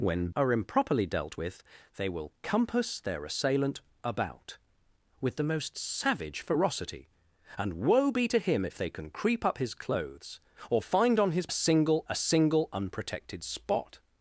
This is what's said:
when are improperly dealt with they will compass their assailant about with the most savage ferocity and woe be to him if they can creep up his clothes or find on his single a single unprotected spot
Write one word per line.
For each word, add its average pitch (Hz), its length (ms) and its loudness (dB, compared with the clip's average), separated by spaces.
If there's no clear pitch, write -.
when 87 360 2
are 135 160 2
improperly 120 520 2
dealt 80 320 -4
with 82 280 -6
they 98 120 -2
will 80 220 -6
compass 233 580 0
their 78 240 -4
assailant 139 560 0
about - 540 -4
with 127 180 0
the 151 120 0
most 156 300 -4
savage - 640 -4
ferocity 147 680 -2
and 98 160 -2
woe 214 380 4
be 247 160 0
to 233 120 2
him 120 280 2
if - 100 -8
they 87 140 -2
can 78 180 -10
creep 226 340 0
up - 140 0
his 127 160 -4
clothes - 680 -6
or 113 140 2
find 226 360 4
on 196 120 4
his 165 200 -2
single 160 580 4
a 107 60 -4
single 160 580 4
unprotected 98 680 -6
spot - 580 -4